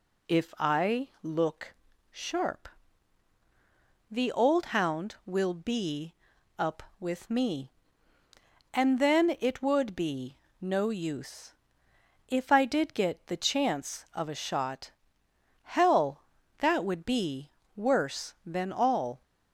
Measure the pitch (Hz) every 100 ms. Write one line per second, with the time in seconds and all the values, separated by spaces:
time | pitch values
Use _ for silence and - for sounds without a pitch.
0 | _ _ - 165 160 - 151 151 190 240
1 | 269 _ 160 156 160 - - _ _ _
2 | _ - - 349 359 - - _ _ _
3 | _ _ _ _ _ _ _ _ _ _
4 | _ 220 247 - 247 339 - 220 175 156
5 | 202 - - 185 185 175 196 233 175 147
6 | 160 _ _ _ _ - 160 - - _
7 | 175 175 - 233 254 147 135 _ _ _
8 | _ _ _ - _ _ _ - 269 254
9 | 285 311 339 - 254 254 262 285 240 180
10 | 160 135 127 - _ _ 185 190 214 208
11 | 165 139 127 - - _ _ _ _ _
12 | _ _ _ 254 - 277 262 - - -
13 | 180 - - 175 - 269 269 143 - -
14 | - - 156 147 - 151 131 135 - _
15 | _ _ _ _ _ _ - - 359 240
16 | 143 - _ _ _ _ 294 339 185 175
17 | 170 254 175 135 143 _ _ - 226 247
18 | 139 - - _ 175 175 185 180 247 233
19 | 123 127 _ _ _